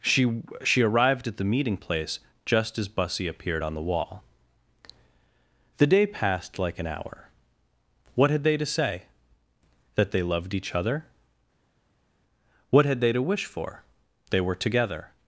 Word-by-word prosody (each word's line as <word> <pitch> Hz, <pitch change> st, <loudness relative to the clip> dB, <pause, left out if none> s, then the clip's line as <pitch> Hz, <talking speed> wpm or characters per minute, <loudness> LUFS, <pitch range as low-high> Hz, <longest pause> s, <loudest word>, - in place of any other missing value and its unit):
She 120 Hz, -3 st, +3 dB, 0.2 s
she 125 Hz, -, +5 dB
arrived 125 Hz, +3 st, +4 dB
at 110 Hz, -2 st, -6 dB
the -, -, -3 dB
meeting 110 Hz, 0 st, 0 dB
place 80 Hz, -3 st, -4 dB, 0.2 s
just 110 Hz, -1 st, +1 dB
as 105 Hz, -, -2 dB
Bussy 95 Hz, -2 st, -2 dB
appeared 80 Hz, 0 st, -4 dB
on 80 Hz, 0 st, -4 dB
the 75 Hz, -, -6 dB
wall. 85 Hz, 0 st, -3 dB, 1.5 s
The 145 Hz, -, +6 dB
day 200 Hz, +5 st, +6 dB
passed 100 Hz, -, -3 dB
like 90 Hz, -2 st, -3 dB
an 80 Hz, -, -4 dB
hour. 75 Hz, -2 st, -10 dB, 0.9 s
What 140 Hz, +4 st, +5 dB
had 150 Hz, 0 st, 0 dB
they 155 Hz, -1 st, +4 dB
to 150 Hz, -, -2 dB
say? -, -, -1 dB, 0.9 s
That 105 Hz, -1 st, +2 dB
they 95 Hz, -, +1 dB
loved 85 Hz, +2 st, -3 dB
each 95 Hz, 0 st, -5 dB
other. 115 Hz, -, -1 dB, 1.7 s
What 145 Hz, +2 st, +8 dB
had 135 Hz, -3 st, 0 dB
they 120 Hz, -1 st, +4 dB
to 125 Hz, +1 st, +1 dB
wish 195 Hz, +5 st, -1 dB
for? -, -, -9 dB, 0.5 s
They 95 Hz, -, +3 dB
were 90 Hz, 0 st, -1 dB
together. 120 Hz, +3 st, -1 dB
110 Hz, 155 wpm, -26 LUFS, 90-130 Hz, 1.7 s, What